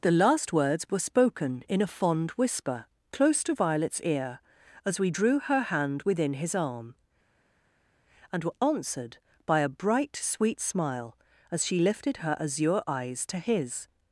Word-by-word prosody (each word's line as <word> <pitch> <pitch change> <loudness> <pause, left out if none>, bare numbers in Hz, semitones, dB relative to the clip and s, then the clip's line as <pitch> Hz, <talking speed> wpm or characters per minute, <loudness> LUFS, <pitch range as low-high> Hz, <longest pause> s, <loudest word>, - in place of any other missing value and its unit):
The 175 +1 +6
last 300 +3 +4
words 155 0 +1
were 195 - 0
spoken 170 - +2
in 195 - +1
a 205 -4 0
fond 165 -3 0
whisper, 250 0 -2 0.2
close 295 +2 +4
to 335 - 0
Violet's 160 - 0
ear, 135 -7 -2 0.4
as 195 -2 -1
we 190 -2 +2
drew 225 - +3
her 275 -2 +2
hand 145 - -1
within 165 -8 +1
his 165 +6 -3
arm, 125 -10 -4 1.4
and 180 -2 -2
were 255 - +1
answered 125 - -6 0.3
by 155 -2 +4
a 145 - +1
bright, 225 - 0
sweet 220 +1 +1
smile 130 - -3 0.4
as 170 - +1
she 185 - 0
lifted 215 +10 +1
her 155 -2 -2
azure 155 +6 0
eyes 125 -2 -3
to 185 - -5
his. 160 - -2
170 Hz, 155 wpm, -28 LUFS, 145-210 Hz, 1.4 s, The